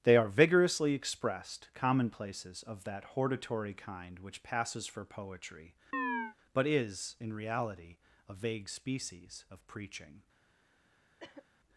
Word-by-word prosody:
They 120 0 +11
are 115 -2 +6
vigorously 160 - +7
expressed 140 - -4
commonplaces 105 -8 0
of 110 -4 -12
that 100 -2 -7
hortatory 125 -6 -2
kind 90 -2 -12
which 95 0 -13
passes 115 -2 -2
for 105 -3 -10
poetry, 90 -5 -13 0.8
but 135 +2 +4
is, 115 -12 0
in 110 -2 -7
reality, 105 -6 -4 0.3
a - - -12
vague 105 0 -5
species 95 -9 -7
of 95 - -21
preaching. 100 -8 -12
105 Hz, 110 wpm, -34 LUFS, 95-125 Hz, 0.8 s, They